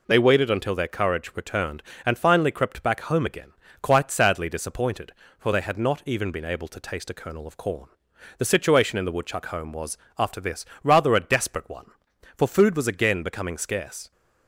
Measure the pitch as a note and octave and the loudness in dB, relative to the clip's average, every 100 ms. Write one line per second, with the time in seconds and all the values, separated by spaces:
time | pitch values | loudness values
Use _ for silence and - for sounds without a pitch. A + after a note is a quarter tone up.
0 | - A#2 B2 C3+ B2+ G2+ G2+ F2+ E2+ - | 4 6 6 6 4 0 -2 -4 -4 0
1 | G2 F2 - - - G#2+ E2+ D2 - - | 0 0 -4 -14 -6 -4 -4 -6 -16 -6
2 | - A#2+ E3+ F3 D3+ - B2+ - A#2+ A2+ | -4 2 4 4 2 -2 -4 -2 -4 -4
3 | - E3 A#2+ C#2+ C2+ _ _ - - C3+ | -2 -2 -2 -8 -18 _ _ -12 4 4
4 | - - G#2+ F2+ E2+ F#2+ - - B2 G#2+ | 4 2 2 2 -4 -6 -8 -4 -4 -4
5 | - _ - _ A2+ G2+ F#2 G2 A#2+ C#3+ | -14 _ -20 _ -2 -2 -2 -2 -2 -2
6 | - A2+ G2+ D#2+ D#2+ E2+ E2 F#2 - F#2 | -4 -4 -4 -6 -6 -6 -8 -14 -10 -10
7 | - - F2 D#2+ D#2 - G#2 D2+ - _ | -10 -12 -12 -12 -14 -8 -6 -6 -12 _
8 | _ _ - - B2 F#3 - D3 A2+ G#2+ | _ _ -20 -6 0 2 4 4 2 -2
9 | F#2 E2+ - F#2 - E2+ D#2+ D#2 D#2+ - | -4 -4 -8 -10 -8 -10 -8 -10 -10 -12
10 | _ - G#2+ - F#2 D#2+ - - C#3+ D#3 | _ -4 -4 -2 -8 -8 -14 -6 4 6
11 | D3+ G#2+ F2 B2+ - - _ C#2 - _ | 6 2 4 0 0 -8 _ -16 -16 _
12 | _ _ - - C#3 - G#3+ D#3 A#2+ F#2 | _ _ -20 -2 0 4 4 4 -2 0
13 | A2 F#2+ E2 - F2+ E2 - G#2 C#2+ - | 0 0 -4 -6 -6 -6 -4 -6 -6 -16
14 | - _ _ _ | -18 _ _ _